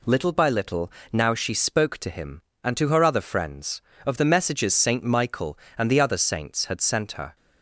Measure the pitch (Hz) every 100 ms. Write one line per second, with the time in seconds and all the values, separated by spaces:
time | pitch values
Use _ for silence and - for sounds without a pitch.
0 | - 127 180 170 156 113 - 87 85 -
1 | - 110 113 113 - 107 - - 151 -
2 | - 85 71 73 _ _ 123 120 147 160
3 | 165 123 - 98 80 71 - - _ -
4 | - 123 151 175 - 147 104 - - 120
5 | 120 120 120 - 82 - - - 117 135
6 | 139 90 - 82 71 - - 92 - 113
7 | 104 - 69 _ _ _